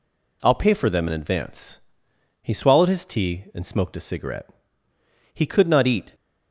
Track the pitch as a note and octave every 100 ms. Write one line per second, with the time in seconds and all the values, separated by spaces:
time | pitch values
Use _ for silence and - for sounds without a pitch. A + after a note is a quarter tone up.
0 | _ _ _ _ A2+ - G#3 G3+ A2 F2
1 | E2 D#2+ D2+ F2+ - - - - _ _
2 | _ _ _ _ - G#2+ C#3 C#3+ F3+ F#3
3 | - A2 F2+ F2+ - - F2 A2 F2+ E2+
4 | - E2+ C#2+ G1+ - _ _ _ _ _
5 | _ _ _ - D#3+ - E3+ D3+ B2+ A2
6 | - _ _ _ _